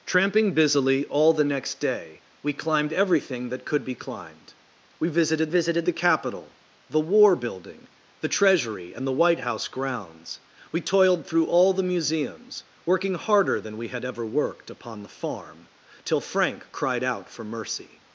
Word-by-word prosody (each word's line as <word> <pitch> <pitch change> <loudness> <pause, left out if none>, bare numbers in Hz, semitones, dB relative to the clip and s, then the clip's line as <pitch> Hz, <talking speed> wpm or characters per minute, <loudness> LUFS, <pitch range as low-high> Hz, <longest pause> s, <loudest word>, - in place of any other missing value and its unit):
Tramping 200 +2 +3
busily 140 -3 +3
all 155 +2 +4
the 155 -2 +2
next 140 -2 -2
day, - - -4 0.2
we 145 - -1
climbed 150 +1 0
everything 155 -9 0
that 125 +1 -7
could 150 - -1
be 130 - -4
climbed. - - -12 0.4
We 165 - 0
visited 160 -1 +1
visited 170 0 +1
the 180 - +3
Capitol, 175 +1 0 0.4
the 155 - +1
war 200 +4 +6
building, 115 -8 -9 0.3
the - - -2
Treasury 120 - +2
and 130 - -5
the 130 - 0
White 170 +2 +3
House 120 -4 -3
grounds. 100 -12 -6 0.3
We 170 +2 -1
toiled 185 -2 +3
through 165 0 +2
all 180 +2 +5
the 190 - 0
museums, 180 - -3 0.2
working 185 +1 +1
harder 205 +1 +2
than 110 0 -10
we 115 0 -5
had 125 -1 -7
ever 120 -2 -5
worked 140 +7 -3
upon 115 -3 -11
the 100 - -14
farm, - - -9 0.4
till - - +1
Frank - - -2
cried - - -2
out - - -3
for 115 - -11
mercy. 110 0 -7
155 Hz, 165 wpm, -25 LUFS, 125-180 Hz, 0.4 s, war